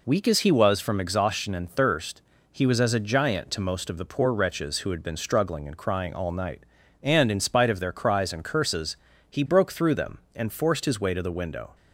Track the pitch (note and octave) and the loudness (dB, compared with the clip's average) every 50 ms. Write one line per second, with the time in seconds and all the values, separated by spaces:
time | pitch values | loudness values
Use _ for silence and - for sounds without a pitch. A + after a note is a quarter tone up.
0 | _ A#2+ C#3+ G3 - A#3+ G#3+ - - G#3 D#3+ A#2 G#2+ G2+ G2+ - - - G#2+ G2 | _ 0 -2 2 2 2 2 4 4 4 6 8 8 6 6 4 0 -2 -2 -2
1 | F#2 F2 F#2+ G#2+ G2 G#2+ G2+ - - G#2 F#2+ F2 F2 F2 - - C3+ B2 E2 D2+ | -2 0 2 2 2 2 0 -2 -6 -4 -4 -6 -6 -4 0 2 2 2 2 0
2 | - - - - _ _ _ _ _ _ _ - C#3 B2+ B2 A2+ B2 A#2 A#2 A#2 | -6 -10 -14 -14 _ _ _ _ _ _ _ 0 2 2 4 4 2 2 2 -2
3 | G#2 G2+ A#2 C#3 D3 C#3+ G2+ E2+ - - - - G2 F#2+ F#2 F#2 - - F2+ E2 | -2 2 2 2 2 2 0 -2 -4 -6 -6 -4 -2 -2 -2 -4 -4 -8 -6 -8
4 | F#2 - - - C3 C3 A#2+ G2+ F#2+ F2+ - - D2+ D2 - - - G2+ F2+ E2 | -10 -8 -2 0 0 2 2 2 0 0 0 -4 -8 -6 -6 -4 -4 -4 -4 -4
5 | - E2+ D#2+ D#2 - - C3 A2 G2+ F2 E2 D2+ D2 D2 - - - A2+ G2 F#2+ | -6 -8 -8 -8 -4 0 2 0 2 0 -4 -8 -8 -10 -12 -8 -4 -4 -2 -2
6 | F#2 F2 - - F#2+ F2 F2 F#2 F#2 F2 B1+ - - _ _ _ _ _ _ _ | -4 -6 -6 -6 -6 -4 -4 -4 -6 -6 -8 -12 -18 _ _ _ _ _ _ _
7 | - C3+ D#3 E3 C3+ A2 G#2 G2 - - - B2 B2 A#2 G#2+ F2+ F2+ F2+ - - | -2 2 4 4 4 4 2 0 -2 2 4 4 4 4 2 0 -2 -6 -6 0
8 | - A#2+ G2+ G2 F#2+ F2 F2 E2 D#2+ - - D#3 D3 - - E2+ D#2+ - - _ | 0 2 2 2 0 -2 -4 -8 -8 -4 -2 -2 -2 0 -2 -4 -6 -6 -10 _
9 | _ _ _ _ _ _ - C#3+ C#3+ C3 E3+ F#3+ F#3+ - - - E3 E3 C#3 F2+ | _ _ _ _ _ _ -4 -4 -2 4 4 4 4 4 -2 -2 0 2 2 0
10 | C#2+ - - - _ _ _ - A#2 G#2+ - - D3+ D#3+ D#3 C#3 - D3+ B2 G2+ | -2 -6 -8 -16 _ _ _ -6 -6 -6 -4 -2 0 0 0 0 0 -2 -2 0
11 | G2+ F#2 F2+ F2+ F2 F2+ E2+ F2+ F2 D#2+ C#2+ A#1+ A#1 - - _ _ _ | 0 -2 -2 -2 -4 -4 -4 -4 -6 -6 -6 -10 -12 -12 -18 _ _ _